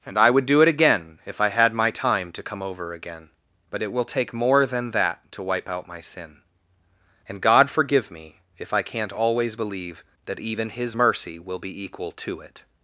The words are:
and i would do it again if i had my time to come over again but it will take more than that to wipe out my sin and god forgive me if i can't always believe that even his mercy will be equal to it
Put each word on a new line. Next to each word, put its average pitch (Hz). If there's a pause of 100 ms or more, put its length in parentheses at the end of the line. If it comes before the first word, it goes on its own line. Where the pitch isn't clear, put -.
and 98
i 110
would 131
do 143
it 160
again 123
if 101
i 104
had 113
my 113
time 101
to 95
come 98
over 90
again 82 (400)
but 104
it 104
will 120
take 123
more 131
than 120
that 95 (140)
to 101
wipe 92
out 90
my 87
sin 80 (920)
and 98
god 123
forgive 139
me 80 (200)
if -
i 104
can't 107
always 117
believe 98 (240)
that 98
even 110
his 120
mercy 107
will 92
be 95
equal 90
to 85
it - (180)